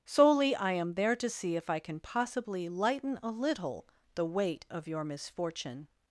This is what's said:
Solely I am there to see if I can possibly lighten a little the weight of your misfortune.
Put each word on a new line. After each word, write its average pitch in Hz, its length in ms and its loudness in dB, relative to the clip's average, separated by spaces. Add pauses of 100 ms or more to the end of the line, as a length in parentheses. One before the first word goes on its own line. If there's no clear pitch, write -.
Solely 285 500 6
I 190 180 0
am 170 220 0
there 208 200 2
to 240 140 -2
see 175 260 -2
if 165 140 -4
I 160 100 0
can 156 200 -8
possibly 214 680 -4
lighten 247 520 -2
a 226 80 -4
little 220 580 -4 (280)
the 170 100 2
weight 175 440 -2
of 160 180 -6
your 156 160 -4
misfortune. 151 840 -6 (220)